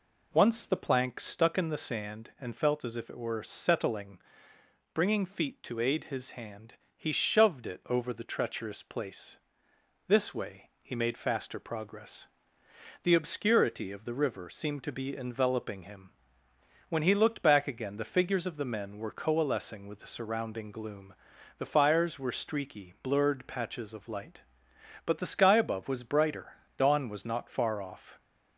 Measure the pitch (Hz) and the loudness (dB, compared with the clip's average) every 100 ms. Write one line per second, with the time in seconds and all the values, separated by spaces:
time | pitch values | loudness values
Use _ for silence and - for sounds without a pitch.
0 | _ _ _ 151 214 220 - - - 127 | _ _ _ 6 6 4 -2 -2 2 2
1 | 127 - - - 165 185 165 151 - 117 | 2 -2 -2 2 2 2 -2 -2 -2 -4
2 | 104 107 113 _ 123 117 151 151 120 117 | -4 -10 -14 _ -10 0 2 2 -4 -6
3 | - - 117 113 104 - - 170 143 107 | -8 -8 -4 -4 -4 0 2 2 0 -2
4 | 98 95 _ - - - _ _ _ - | -8 -16 _ -20 -20 -20 _ _ _ 0
5 | 185 214 185 - 143 - - 113 120 151 | 2 2 -2 -2 -2 -2 -8 0 0 0
6 | - 135 127 - 110 101 113 - _ _ | -2 -6 -6 -8 -12 -14 -18 -20 _ _
7 | 156 - - 214 214 139 110 90 - 123 | -4 0 2 6 6 4 -8 -8 0 0
8 | 123 117 113 - 120 - 110 101 - 123 | 0 -6 -6 -2 -2 -2 -6 -8 -8 -6
9 | 98 - - - _ _ _ _ _ _ | -6 -8 -14 -16 _ _ _ _ _ _
10 | - 208 - 117 95 95 - _ _ 120 | 2 2 2 -4 -8 -10 -20 _ _ -2
11 | 117 117 135 110 - 107 - 113 107 104 | -2 0 -2 -2 -4 -8 -6 -8 -8 -12
12 | - - - _ _ _ _ - - - | -14 -14 -16 _ _ _ _ -20 -20 -4
13 | 175 170 151 - 208 226 131 - 95 101 | 4 4 4 -2 4 4 4 0 -6 -6
14 | 113 123 143 101 87 - 151 143 147 131 | -6 0 0 0 -10 -4 -4 -4 -6 -6
15 | 135 143 123 120 127 127 - 98 87 98 | -6 -6 -6 0 2 2 -2 -10 -10 -16
16 | 95 _ _ _ _ _ _ _ _ 160 | -18 _ _ _ _ _ _ _ _ 2
17 | 160 202 220 226 160 147 139 117 104 104 | 4 4 4 4 6 6 4 -6 -6 -4
18 | - 185 180 190 170 147 131 110 101 104 | 0 0 2 0 -2 -4 -4 -4 -6 -6
19 | 110 - - 156 147 110 - 104 101 104 | -8 -4 0 0 0 0 -2 -6 -12 -12
20 | - - 110 113 113 110 107 110 107 101 | -10 -8 -4 -4 -4 -6 -8 -8 -8 -10
21 | 95 - - - - _ 131 151 143 165 | -16 -20 -20 -20 -20 _ 0 4 6 4
22 | 170 147 131 - - 147 139 107 90 - | 0 -2 -4 -2 -4 -4 -6 -10 -14 -10
23 | 131 139 143 135 - 131 117 - 107 107 | 0 2 2 0 -6 -6 -4 -6 -8 -10
24 | - 107 92 - _ _ _ _ - - | -8 -8 -8 -20 _ _ _ _ -20 -8
25 | - 160 170 - 190 220 160 95 113 127 | -2 0 0 4 6 6 4 -2 -2 -6
26 | 117 147 160 101 - - _ - 135 147 | 0 2 2 0 -12 -20 _ 2 4 4
27 | 127 104 117 120 - - 117 104 92 92 | 0 -6 -2 -4 -2 0 0 0 -6 -12
28 | - - _ _ _ | -18 -20 _ _ _